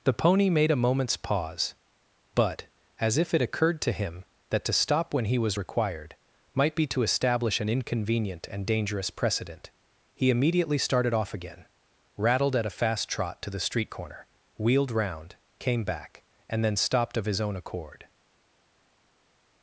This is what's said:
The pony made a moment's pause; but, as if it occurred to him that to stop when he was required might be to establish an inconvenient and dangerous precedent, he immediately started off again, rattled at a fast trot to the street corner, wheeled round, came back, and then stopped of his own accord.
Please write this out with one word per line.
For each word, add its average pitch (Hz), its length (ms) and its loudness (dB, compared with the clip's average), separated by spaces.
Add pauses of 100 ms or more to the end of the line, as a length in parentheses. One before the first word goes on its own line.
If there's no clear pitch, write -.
The 135 100 2
pony 190 360 4
made 156 220 4
a 147 40 4
moment's 127 420 2
pause; 87 580 -4 (580)
but, 104 320 0 (340)
as 113 200 2
if 170 160 0
it 139 60 4
occurred 160 420 0
to 123 80 0
him 92 340 -4 (240)
that - 160 0
to - 80 -2
stop - 400 0
when 123 120 0
he 120 120 2
was 110 220 0
required 92 600 -4 (380)
might 143 220 0
be 156 120 2
to 127 140 -2
establish 120 580 0
an 107 100 0
inconvenient 113 800 -2
and 98 160 -4
dangerous 104 440 0
precedent, - 600 -4 (420)
he 127 160 2
immediately 147 480 2
started 123 360 0
off 110 200 -2
again, 85 320 -12 (500)
rattled 127 400 2
at 113 100 2
a 101 60 -4
fast 113 360 -2
trot - 340 -4
to - 80 -6
the 95 100 -6
street - 320 -2
corner, - 360 -12 (320)
wheeled 127 320 2
round, 92 460 -2 (220)
came 120 260 0
back, 80 400 -6 (240)
and 110 160 0
then 107 120 2
stopped - 400 0
of 101 80 -2
his 101 160 -2
own 104 160 -2
accord. 85 500 -10 (1600)